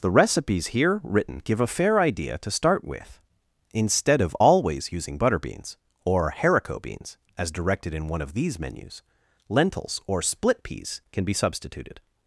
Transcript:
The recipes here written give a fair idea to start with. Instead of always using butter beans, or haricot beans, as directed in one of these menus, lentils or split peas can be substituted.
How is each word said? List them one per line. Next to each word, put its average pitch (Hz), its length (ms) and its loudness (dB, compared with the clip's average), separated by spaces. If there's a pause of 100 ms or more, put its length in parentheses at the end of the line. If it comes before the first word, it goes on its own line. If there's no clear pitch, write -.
The 95 80 2
recipes 113 580 4
here 175 360 0
written - 400 -2
give 110 180 0
a 120 60 2
fair 208 320 2
idea 82 400 -2
to - 100 -8
start 165 340 0
with. - 380 -12 (500)
Instead 110 480 2
of 87 200 2
always 107 560 4
using 76 260 -8
butter 113 220 2
beans, - 400 -10 (260)
or 90 320 2
haricot - 460 0
beans, - 360 -12 (200)
as 85 140 -4
directed 87 420 -2
in 78 140 -4
one 82 120 -2
of 73 140 -6
these 123 260 -2
menus, - 440 -10 (460)
lentils 151 580 0
or 92 160 0
split - 400 0
peas - 480 -10
can 98 120 -2
be 98 100 0
substituted. - 680 -6 (260)